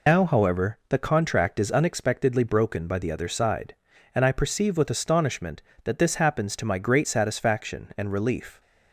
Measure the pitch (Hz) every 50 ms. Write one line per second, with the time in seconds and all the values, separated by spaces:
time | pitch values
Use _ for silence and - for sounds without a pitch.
0 | _ 147 165 185 185 170 147 113 104 90 90 90 92 104 - _ _ _ - 131
1 | - - 156 160 165 - - 110 87 - _ - 104 98 - 131 160 175 - -
2 | _ 131 120 - - 131 120 127 120 110 107 107 113 110 - 85 82 85 92 92
3 | 98 82 78 - 87 87 - - 117 110 95 60 - - - _ _ _ _ -
4 | _ _ _ 123 131 131 131 - 143 - - - 208 208 180 165 143 - 120 -
5 | - - 160 170 160 123 - - - 85 73 - _ _ _ - _ - - -
6 | 170 165 - - 165 151 - - 104 98 - - - 110 95 95 98 117 123 147
7 | 147 - - 120 104 107 - - - 117 107 107 - - - - 104 - - -
8 | 101 101 98 101 104 127 117 78 - - - _ _ _ _ _ _ _